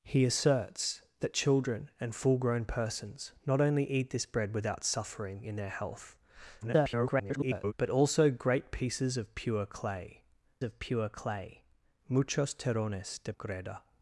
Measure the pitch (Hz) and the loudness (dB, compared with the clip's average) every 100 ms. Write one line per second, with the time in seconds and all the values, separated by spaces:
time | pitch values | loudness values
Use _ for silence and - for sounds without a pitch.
0 | - 139 127 - 147 131 101 - - - | 0 2 4 4 4 4 0 -6 -6 -6
1 | _ _ - - 147 135 127 110 147 _ | _ _ -4 0 4 4 2 -4 -8 _
2 | 120 110 131 131 127 120 110 - 110 - | -8 0 2 4 2 0 -2 -2 -2 -4
3 | 104 - - - - 135 147 143 139 135 | -10 -12 -14 -8 0 4 4 4 2 0
4 | 131 123 - 120 104 107 113 - - 120 | 0 -4 -2 -2 -2 -2 -2 -2 -2 -2
5 | 107 - 98 98 107 104 98 - 104 - | -4 -8 -8 -8 -8 -6 -6 -6 -6 -8
6 | - - _ - - - 110 151 143 120 | -16 -20 _ -20 -20 -10 2 2 4 2
7 | 123 135 101 139 131 104 101 - 123 131 | 2 2 0 -2 0 0 -2 0 2 4
8 | 143 - 151 120 127 131 - - 123 - | 4 6 4 4 2 0 0 -4 -4 0
9 | 131 127 104 - 120 107 101 - 110 98 | 0 0 -6 -6 -2 0 -2 -4 -4 -4
10 | 82 - _ _ _ _ 120 - - 120 | -10 -18 _ _ _ _ -8 -8 -4 -2
11 | 107 - 120 104 90 - _ _ _ _ | -2 -4 -4 -4 -8 -16 _ _ _ _
12 | - 131 135 - 139 - 127 113 110 98 | 0 2 2 0 -2 -2 0 0 0 -4
13 | - - - 107 113 92 98 95 _ _ | -6 -8 -8 -8 -8 -8 -8 -12 _ _